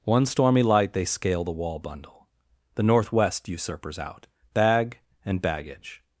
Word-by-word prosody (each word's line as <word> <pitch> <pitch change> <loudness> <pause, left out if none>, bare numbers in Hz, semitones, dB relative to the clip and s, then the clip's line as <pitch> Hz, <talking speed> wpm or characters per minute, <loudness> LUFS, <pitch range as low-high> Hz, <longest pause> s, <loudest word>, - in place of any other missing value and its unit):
One 120 +5 +3
stormy 130 -1 +4
light 105 -3 +3
they 95 -1 -2
scale 90 -1 -1
the 85 - -5
wall 85 -1 -6
bundle 75 - -15 0.5
the - - -2
Northwest 110 -3 +2
usurpers 85 -2 -8
out, - - -12 0.3
bag 115 +2 +2 0.3
and 95 -2 -3
baggage. 75 -3 -6
105 Hz, 145 wpm, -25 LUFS, 85-115 Hz, 0.5 s, stormy